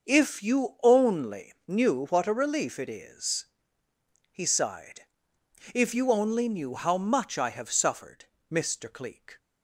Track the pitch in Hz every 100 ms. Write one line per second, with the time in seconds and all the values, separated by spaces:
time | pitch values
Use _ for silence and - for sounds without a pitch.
0 | - 285 262 - 208 269 240 _ 240 262
1 | 254 175 117 101 - _ - 196 247 127
2 | 143 175 208 220 294 302 143 - 127 107
3 | 65 - - - - _ _ _ _ _
4 | _ _ _ - 165 - 120 90 - -
5 | _ _ _ _ _ _ - 240 240 233
6 | 254 214 214 226 240 202 135 123 165 185
7 | 202 262 - - 123 120 113 - 156 -
8 | - - - _ _ 160 - - 113 -
9 | 120 - - - _ _